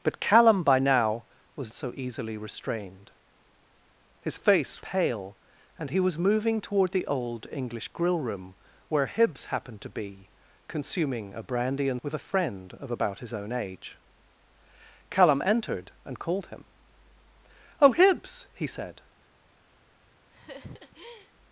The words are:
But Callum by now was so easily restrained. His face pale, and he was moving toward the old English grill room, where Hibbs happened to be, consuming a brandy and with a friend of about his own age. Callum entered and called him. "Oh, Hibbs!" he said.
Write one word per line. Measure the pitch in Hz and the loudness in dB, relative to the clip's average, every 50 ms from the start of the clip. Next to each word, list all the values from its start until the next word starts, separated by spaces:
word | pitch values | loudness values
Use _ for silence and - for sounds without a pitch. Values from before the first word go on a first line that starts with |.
| _ | _
But | 151 - _ | -2 -2 _
Callum | - - 202 233 240 226 208 190 156 | 0 6 6 8 8 8 6 6 4
by | 139 131 131 | 4 4 4
now | 135 139 135 123 113 110 107 117 - _ _ _ _ _ _ | 4 4 4 4 4 2 0 -2 -8 _ _ _ _ _ _
was | - 127 110 | -10 -10 -8
so | - - - 123 - | -8 -8 -8 -8 -6
easily | - 131 127 117 - 117 110 110 | -6 -6 -6 -6 -6 -6 -6 -6
restrained. | 107 107 107 - - - 139 120 110 104 90 95 98 104 - _ _ _ _ _ _ _ _ _ _ _ _ _ _ _ _ _ _ _ _ _ _ | -6 -8 -8 -10 -8 -6 -4 -4 -4 -6 -10 -14 -18 -20 -20 _ _ _ _ _ _ _ _ _ _ _ _ _ _ _ _ _ _ _ _ _ _
His | _ 160 - - | _ -6 -6 0
face | - 214 202 170 131 - - - | 4 4 4 4 2 -2 -8 -12
pale, | - - - 190 175 147 120 104 92 98 104 _ _ _ _ _ - _ _ | -10 -4 -2 0 0 0 -2 -4 -6 -10 -14 _ _ _ _ _ -20 _ _
and | - 160 135 | -10 -8 -2
he | 135 185 | 0 2
was | 180 185 151 | 2 2 0
moving | 156 175 196 214 214 208 226 226 220 | 2 2 2 2 2 2 0 -2 -2
toward | - - 208 202 190 175 | -4 0 2 2 2 2
the | - 185 - | 0 -2 -2
old | - 143 131 120 120 117 113 - - | 0 -2 -2 -2 -4 -6 -8 -8 -8
English | - 139 131 120 117 113 - - | -6 -6 -4 -4 -6 -8 -10 -10
grill | _ - 170 175 180 165 | _ -2 0 0 0 0
room, | 139 117 101 92 92 92 92 _ _ - _ _ _ | -2 -4 -4 -6 -8 -14 -16 _ _ -20 _ _ _
where | _ 156 147 139 | _ 0 0 0
Hibbs | 123 - - 233 190 143 - - | 0 2 2 2 2 2 -8 -6
happened | - 151 123 - - 113 104 | -4 -4 -4 -4 -6 -14 -12
to | - 110 | -12 -8
be, | - 117 107 101 98 98 98 _ _ _ _ _ _ _ _ | -8 -6 -8 -8 -10 -14 -20 _ _ _ _ _ _ _ _
consuming | - - 156 135 - - 180 160 139 127 117 104 98 - | -8 -6 -6 -6 -4 -2 -2 -2 0 -2 -4 -6 -8 -10
a | 113 | -10
brandy | 104 - 123 123 120 131 139 135 139 | -6 -4 -2 0 0 0 0 0 0
and | 135 127 123 | 0 -2 -2
with | - 147 - | -4 -4 -6
a | 131 - | -6 -6
friend | - - 190 180 131 101 95 92 90 - - | -2 0 0 0 0 -4 -6 -10 -12 -12 -12
of | - 117 | -6 -6
about | 120 101 120 104 98 - | -2 0 0 -2 0 -4
his | 131 107 117 | -8 -6 -6
own | 104 101 104 | -6 -4 -2
age. | 123 123 107 95 95 - - - - - _ _ _ _ _ _ _ _ _ _ _ _ _ _ - - - - - - - _ | -2 -2 -2 -4 -8 -12 -14 -18 -18 -20 _ _ _ _ _ _ _ _ _ _ _ _ _ _ -20 -20 -20 -20 -20 -20 -16 _
Callum | - - 185 160 139 139 - | 4 6 6 6 6 4 2
entered | 185 220 240 - - 113 90 92 - - - _ | 2 0 0 0 -2 -4 -4 -6 -10 -20 -16 _
and | - 190 - | -10 -10 -6
called | - 170 180 196 180 - | -4 -4 -4 -4 -4 -8
him. | - - - _ _ _ _ _ _ _ _ - - _ _ _ _ _ _ - - - - - - _ | -14 -16 -16 _ _ _ _ _ _ _ _ -20 -20 _ _ _ _ _ _ -20 -20 -20 -20 -20 2 _
"Oh, | 294 277 | 6 6
Hibbs!" | 226 - 370 392 349 - - - - - - - _ | 8 8 6 6 6 2 -4 -10 -10 -10 -12 -16 _
he | - 160 | -6 -6
said. | 139 - - 107 90 82 - _ _ _ _ _ _ _ _ _ _ _ _ _ _ _ _ _ _ _ _ _ _ _ _ _ _ _ - - 302 285 285 - - - - 320 - - 302 349 466 480 427 381 _ _ _ _ _ | -4 -4 -6 -8 -10 -12 -16 _ _ _ _ _ _ _ _ _ _ _ _ _ _ _ _ _ _ _ _ _ _ _ _ _ _ _ -20 -20 -18 -18 -16 -14 -16 -16 -16 -20 -20 -20 -20 -18 -18 -18 -18 -20 _ _ _ _ _